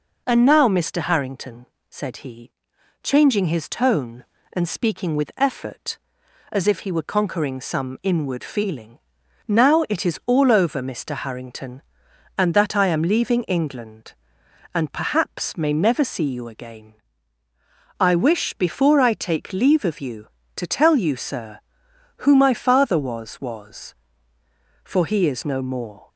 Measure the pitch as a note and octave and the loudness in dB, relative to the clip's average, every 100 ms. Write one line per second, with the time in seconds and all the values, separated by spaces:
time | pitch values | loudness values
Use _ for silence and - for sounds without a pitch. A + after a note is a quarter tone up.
0 | _ _ - A#3+ B3 D4+ B3+ F#3 - F3 | _ _ 0 4 6 6 4 2 -2 -6
1 | C3+ E3 C3 C3 C3 A#2 B2 _ _ - | -2 -2 -2 -8 -14 -16 -20 _ _ -10
2 | C#3 - C3 F2+ A2+ _ _ _ _ _ | -10 -8 -14 -14 -18 _ _ _ _ _
3 | - C#4+ D4 A3+ F3 E3 - - B3+ F3+ | 0 4 4 4 0 -2 -4 -2 0 2
4 | A#2+ A#2+ - _ _ - E3+ - A3 F#3+ | -2 -12 -20 _ _ -4 -4 0 -2 -2
5 | F3 D3 D3+ - C4+ - - - - - | -2 -2 -2 -2 -2 -2 -12 -10 -12 -12
6 | _ _ _ _ _ G3+ F3+ G3+ G3+ E3 | _ _ _ _ _ -2 0 -2 -2 -4
7 | - G#3 G#3 F3 D3 C3 - D3+ C3 C3 | -2 -2 -2 -2 -4 -4 -4 -4 -4 -4
8 | F#3+ E3+ C#3+ B2 - - G3+ C3+ A2 B2 | 0 0 0 -4 -4 -4 -2 -6 -12 -20
9 | _ _ _ _ - G#3 C4 D#4+ D#4+ F3 | _ _ _ _ 0 4 6 4 2 0
10 | F3+ - - B3 C4+ G#3+ F3 C#3+ B2+ B2+ | -2 -2 2 4 6 4 2 -2 -6 -8
11 | - C#3 C3+ B2+ B2+ - C3 B2+ _ _ | -8 -6 -6 -8 -10 -10 -12 -12 _ _
12 | _ _ _ - F3+ F#3 G#3 G#3 G3 D#3 | _ _ _ 0 2 2 2 2 2 2
13 | E3 A3 A#3 A#3+ - F3 D#3 B2+ A2+ A2 | 2 0 2 -2 0 -2 -2 -6 -12 -16
14 | - _ _ _ _ _ - E3+ D#3+ - | -20 _ _ _ _ _ -8 -4 -4 -4
15 | - D#4 - - - - D3+ D3+ G3+ B3 | -4 -2 -4 -8 -10 -4 -2 2 2 2
16 | C#4 - D3 B2 A#2 A2 A#2 A2 A2 G#2+ | -2 -2 -4 -4 -10 -14 -16 -16 -20 _
17 | _ _ _ _ _ _ _ _ _ _ | _ _ _ _ _ _ _ _ _ _
18 | F3+ F3 A#3+ F4 - - A3+ - C#4 D4+ | 2 4 2 2 -4 -4 -4 2 4 4
19 | B3 G#3 - E3 - F#3 C4 D4+ F#3 - | 2 0 -2 -4 -2 0 2 4 0 -4
20 | C3 A2 - _ _ - E3+ - D#4+ D4+ | -8 -10 -16 _ _ -10 -8 2 4 4
21 | E3+ C3 - C3 A2 G#2 _ _ _ _ | 0 -2 -6 -8 -8 -16 _ _ _ _
22 | _ _ - C4+ C4+ B3 - B3+ C#4 E3 | _ _ 4 6 6 2 2 2 4 0
23 | C3 A#2 A2+ - B2+ A2 G#2 A2+ - _ | -2 -8 -10 -10 -8 -8 -14 -20 -20 _
24 | _ _ _ _ _ _ _ _ _ F#3+ | _ _ _ _ _ _ _ _ _ -2
25 | D#3+ G#3 E3 B2+ D3 C3+ C3 B2+ A#2 G2+ | 0 2 0 0 -4 -4 -4 -6 -8 -12
26 | - | -20